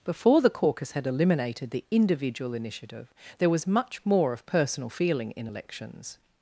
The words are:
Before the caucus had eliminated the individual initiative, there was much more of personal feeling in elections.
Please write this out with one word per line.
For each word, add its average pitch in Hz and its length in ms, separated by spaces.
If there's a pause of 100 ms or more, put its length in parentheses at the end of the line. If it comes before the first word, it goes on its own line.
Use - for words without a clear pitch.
Before 254 380
the 254 80
caucus - 420
had 135 140
eliminated 135 640
the 123 220
individual 139 600
initiative, 113 600 (240)
there 175 120
was 165 160
much 208 380
more 185 280
of 117 140
personal 143 420
feeling 139 440
in 113 140
elections. - 760 (240)